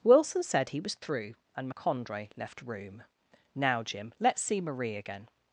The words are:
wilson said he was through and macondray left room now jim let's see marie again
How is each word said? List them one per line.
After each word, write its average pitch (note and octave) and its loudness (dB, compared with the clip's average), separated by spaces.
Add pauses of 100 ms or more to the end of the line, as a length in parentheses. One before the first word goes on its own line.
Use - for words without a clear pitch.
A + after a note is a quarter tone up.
wilson D4+ 8
said C3+ 0
he C#3 -4
was G3+ -6
through A#2 -8 (200)
and C3 -6
macondray A#2+ -4
left - -10
room G#2 -10 (520)
now C3 2
jim G#2+ -10
let's A#3+ 2
see G3+ 0
marie B2+ -4
again G2+ -10 (240)